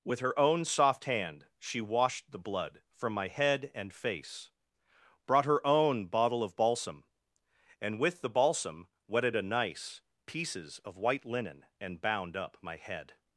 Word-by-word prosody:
With 125 Hz, 0 st, -2 dB
her 130 Hz, +1 st, -1 dB
own 155 Hz, +4 st, +5 dB
soft 140 Hz, -4 st, +4 dB
hand 85 Hz, -, -2 dB
she 115 Hz, -, -4 dB
washed 120 Hz, +4 st, +1 dB
the -, -, -10 dB
blood -, -, -6 dB
from 110 Hz, -, -4 dB
my 100 Hz, -2 st, -2 dB
head 145 Hz, +5 st, +1 dB
and 100 Hz, -4 st, -8 dB
face, -, -, -6 dB, 0.8 s
brought 140 Hz, +2 st, +5 dB
her 145 Hz, 0 st, +3 dB
own 145 Hz, -7 st, +5 dB
bottle 115 Hz, +5 st, +2 dB
of 95 Hz, -5 st, -4 dB
balsam, 115 Hz, -9 st, +1 dB, 0.8 s
and 105 Hz, +1 st, -4 dB
with 175 Hz, +1 st, +2 dB
the 130 Hz, -, -3 dB
balsam 85 Hz, -5 st, +2 dB, 0.2 s
wetted 120 Hz, 0 st, +2 dB
a -, -, +2 dB
nice 110 Hz, -3 st, -3 dB, 0.2 s
pieces 125 Hz, -, -6 dB
of 95 Hz, -3 st, -13 dB
white 125 Hz, +7 st, +1 dB
linen 115 Hz, -, -6 dB, 0.2 s
and 90 Hz, -4 st, -9 dB
bound 100 Hz, -5 st, -1 dB
up -, -, -7 dB
my -, -, -9 dB
head. -, -, -10 dB
120 Hz, 160 wpm, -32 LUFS, 100-140 Hz, 0.8 s, own